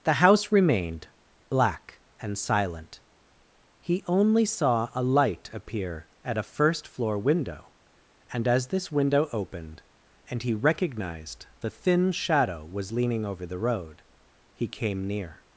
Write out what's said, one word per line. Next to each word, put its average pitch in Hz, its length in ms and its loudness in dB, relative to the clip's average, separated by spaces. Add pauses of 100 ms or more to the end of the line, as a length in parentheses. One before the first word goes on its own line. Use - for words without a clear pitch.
The 156 100 2
house 185 380 6
remained 101 580 2 (400)
black 120 520 0 (200)
and 104 160 -6
silent; 90 640 -2 (800)
he 180 260 -2
only 214 380 4
saw 120 500 0
a 127 80 -2
light 127 480 2
appear 92 560 -8 (160)
at 113 140 -4
a - 140 -6
first 156 360 0
floor 107 320 -2
window, 107 540 -2 (580)
and 120 160 -2
as 127 200 2
this 190 220 -4
window 143 440 2
opened, 85 480 -8 (480)
and 117 120 -4
he 120 120 -2
recognized 107 920 -2 (120)
the 110 100 -4
thin 180 440 2
shadow 104 520 0
was 98 280 -6
leaning 117 340 0
over 92 180 -6
the 90 140 -8
road, 92 460 -4 (500)
he 117 140 -4
came 98 360 -4
near. 98 380 -6 (160)